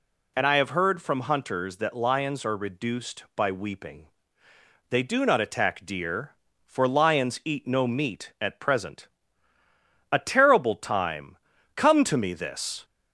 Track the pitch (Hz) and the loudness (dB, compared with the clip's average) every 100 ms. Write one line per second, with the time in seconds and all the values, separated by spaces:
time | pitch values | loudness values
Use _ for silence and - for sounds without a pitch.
0 | _ _ _ - 139 143 131 147 190 180 | _ _ _ -2 2 2 2 2 0 0
1 | - 135 117 147 - 92 92 92 104 123 | -2 -4 0 -2 -2 -6 -6 -6 -6 -2
2 | 117 135 139 139 113 104 101 90 120 120 | 0 0 -2 -4 -4 -4 -6 -6 -6 -4
3 | 117 - - - 101 95 104 95 76 76 | -8 -14 -12 -2 -2 -2 -8 -8 -12 -16
4 | 78 _ _ _ _ - _ _ _ 123 | -20 _ _ _ _ -20 _ _ _ -2
5 | 131 247 269 131 107 - 98 - 90 95 | 0 0 2 2 0 0 -2 -2 -8 -6
6 | 82 92 147 _ _ _ _ - 131 139 | -4 -6 -8 _ _ _ _ -2 2 4
7 | 160 151 127 - 160 147 - 131 123 123 | 4 4 0 -4 -6 -6 -2 0 0 -2
8 | 147 87 - _ 101 - - 131 87 - | -4 -6 -16 _ -6 -4 -2 -2 -2 -14
9 | - _ _ _ _ _ _ _ _ _ | -20 _ _ _ _ _ _ _ _ _
10 | _ 139 - 262 285 233 123 101 - 104 | _ -2 2 4 6 6 4 -4 -2 -2
11 | 87 78 71 87 _ _ _ - 285 311 | 0 -4 -12 -20 _ _ _ 2 4 6
12 | 262 135 98 85 80 67 - - - _ | 4 2 0 -4 -8 -6 -8 -10 -14 _
13 | _ | _